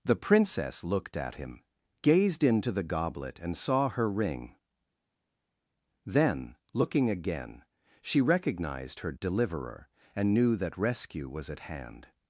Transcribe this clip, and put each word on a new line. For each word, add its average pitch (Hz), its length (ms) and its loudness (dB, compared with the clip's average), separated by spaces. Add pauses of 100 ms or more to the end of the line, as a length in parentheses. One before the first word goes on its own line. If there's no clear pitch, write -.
The - 120 4
princess 196 680 2
looked 90 320 -2
at 67 200 -4
him, 64 260 -10 (400)
gazed 180 420 4
into 117 280 4
the 95 120 -2
goblet, 80 560 -4
and 85 160 -4
saw 135 340 0
her 113 200 0
ring; 76 460 -4 (1500)
then, 92 500 0 (160)
looking 127 380 2
again, 78 540 -4 (360)
she - 220 2
recognized 87 760 0
her 85 120 -4
deliverer 82 760 -4 (240)
and 101 200 2
knew 117 240 4
that 87 200 -4
rescue 92 500 -4
was 73 220 -8
at 73 160 -10
hand. 60 400 -12 (240)